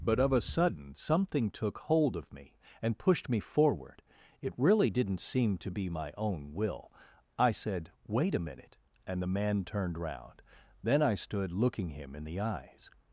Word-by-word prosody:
But 115 +1 +3
of 135 +1 +4
a 125 - +5
sudden 75 - +1
something 155 - +1
took 105 -2 -3
hold 155 - +3
of 85 -4 -8
me, 70 0 -17 0.3
and 115 -1 0
pushed 180 0 +2
me 120 -3 +2
forward, 150 +7 +1 0.4
it - - -4
really 200 - +6
didn't 100 -7 0
seem 115 -7 +1
to 95 - -6
be 95 0 -3
my 80 -3 -5
own 85 -9 -3
will. 105 +2 -3 0.4
I 125 -1 +6
said, 95 -6 -4 0.2
"Wait - - +1
a - - +3
minute"; 80 -6 -9 0.3
and 90 -1 -3
the 90 - -2
man 100 +1 0
turned 90 -4 -3
round. 80 -7 -8 0.4
Then 140 +8 +4
I 130 -8 +4
stood 100 -2 -3
looking 100 -2 0
him 70 -1 -11
in 75 +1 -9
the 85 +5 -6
eyes. 110 +1 -5
100 Hz, 185 wpm, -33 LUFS, 85-125 Hz, 0.4 s, really